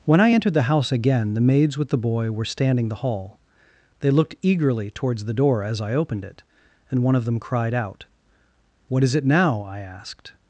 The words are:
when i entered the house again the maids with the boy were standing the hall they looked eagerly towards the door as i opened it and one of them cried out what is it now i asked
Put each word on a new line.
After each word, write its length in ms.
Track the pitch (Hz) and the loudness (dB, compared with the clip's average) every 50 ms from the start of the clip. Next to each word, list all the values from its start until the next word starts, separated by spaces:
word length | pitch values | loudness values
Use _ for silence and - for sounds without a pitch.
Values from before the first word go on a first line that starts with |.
| _ | _
when 160 | 151 156 175 | 4 4 6
i 120 | 214 233 | 6 6
entered 240 | 233 226 - 214 151 | 4 4 2 2 0
the 80 | 156 | 0
house 300 | 127 120 156 156 131 - | 0 2 0 0 0 0
again 420 | 135 120 113 135 135 120 110 107 104 | -2 0 2 2 2 2 0 0 0
the 60 | 113 | 2
maids 360 | 120 127 131 143 151 151 135 | 4 4 4 4 2 2 0
with 140 | 147 147 127 | -4 -4 -2
the 80 | - 123 | -2 -2
boy 320 | 110 120 113 117 113 113 | 0 -2 -2 -2 -2 -4
were 140 | 110 107 113 | -4 -4 -6
standing 420 | - - - 135 131 127 123 117 110 | -6 -4 -2 0 0 2 0 0 -2
the 80 | 107 | -4
hall 420 | - - 131 113 98 95 98 - _ _ _ _ _ _ _ _ _ _ _ _ _ | -4 -4 -4 -4 -4 -8 -12 -18 _ _ _ _ _ _ _ _ _ _ _ _ _
they 100 | - 139 | 0 2
looked 240 | 139 156 160 - - _ | 4 4 2 0 -4 _
eagerly 500 | - 185 190 175 151 135 123 113 104 104 | 0 0 2 2 2 0 0 -2 -6 -8
towards 340 | - - - 127 120 107 107 | -8 -6 -4 -4 -4 -4 -4
the 100 | 110 117 | -4 0
door 280 | 117 139 143 127 107 | 2 2 2 2 0
as 180 | 98 104 113 104 | -2 -4 -4 -4
i 120 | 110 101 | -4 -2
opened 320 | 117 147 165 - 120 101 95 | -2 -2 -2 -2 -6 -8 -8
it 180 | 95 - - _ _ _ _ _ _ _ _ _ _ | -10 -18 -20 _ _ _ _ _ _ _ _ _ _
and 120 | 135 127 | -2 0
one 120 | 123 127 131 | 2 2 2
of 120 | 127 113 | 0 0
them 120 | 117 120 113 | -2 -4 -4
cried 360 | - - 127 120 117 117 120 | -4 -4 -4 -2 -2 -2 -2
out 320 | 123 110 98 - _ - _ _ _ _ _ _ _ _ _ _ _ _ _ _ _ _ _ | -2 -4 -6 -10 _ -20 _ _ _ _ _ _ _ _ _ _ _ _ _ _ _ _ _
what 160 | 127 131 135 | 0 2 2
is 100 | 127 123 | 2 2
it 120 | 151 135 | 0 2
now 360 | 131 143 175 190 160 120 104 | 2 4 4 2 2 0 -2
i 180 | 101 98 98 104 | -6 -10 -12 -12
asked 520 | 98 92 92 92 - - - _ _ - - _ _ | -12 -12 -14 -16 -16 -18 -18 _ _ -20 -20 _ _